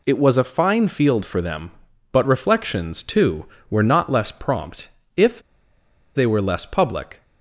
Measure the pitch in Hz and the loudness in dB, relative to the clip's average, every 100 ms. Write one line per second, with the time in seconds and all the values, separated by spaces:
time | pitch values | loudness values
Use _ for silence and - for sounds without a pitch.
0 | - 127 139 127 123 - 180 226 214 - | -2 2 4 2 0 0 0 2 0 2
1 | 147 117 - 92 85 78 85 - _ _ | 2 2 -2 -6 -4 -8 -12 -18 _ _
2 | _ 131 131 127 - 220 - 101 82 80 | _ 0 2 0 2 0 0 -4 -4 -8
3 | - 214 143 78 - - _ 107 110 156 | -2 0 2 0 -12 -20 _ 0 2 2
4 | - 131 104 - - 120 73 - - _ | 2 -2 -2 -6 -4 -4 -6 -14 -18 _
5 | _ - 226 - _ _ _ _ _ _ | _ 2 2 0 _ _ _ _ _ _
6 | _ - 123 107 95 90 - - 147 85 | _ -2 0 2 0 -4 -4 -2 -2 -2
7 | - - _ _ | -10 -20 _ _